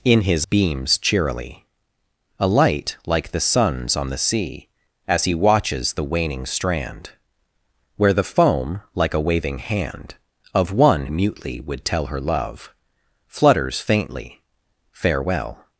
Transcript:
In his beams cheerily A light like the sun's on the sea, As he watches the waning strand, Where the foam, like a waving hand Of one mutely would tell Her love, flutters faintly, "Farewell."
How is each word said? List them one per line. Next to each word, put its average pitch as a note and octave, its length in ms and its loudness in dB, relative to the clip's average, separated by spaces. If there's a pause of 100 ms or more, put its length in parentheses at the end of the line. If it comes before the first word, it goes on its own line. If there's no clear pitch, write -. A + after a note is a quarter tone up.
In A#2 180 6
his F2 300 0
beams E2 480 0
cheerily B1+ 680 -2 (720)
A G2 80 0
light G#2 500 2 (100)
like E2 240 -2
the E2 100 -2
sun's C#2 560 0
on C#2 140 -4
the C2+ 80 -6
sea, E2 500 -4 (380)
As F2+ 180 0
he F2+ 80 0
watches F2 640 2
the D#2+ 100 -4
waning D2 400 -2
strand, F2 680 -4 (840)
Where G2+ 160 4
the F#2 100 2
foam, F#2 600 2 (120)
like E2 200 0
a D#2 60 2
waving D2+ 380 0
hand - 580 -6 (360)
Of F#2+ 180 2
one G2+ 380 4
mutely D#2 500 -4
would C#2 240 -8
tell D2+ 220 -2
Her C#2 160 -4
love, C2+ 500 -4 (560)
flutters D#2+ 540 2
faintly, C2+ 600 -2 (520)
"Farewell." C#2+ 720 -2 (140)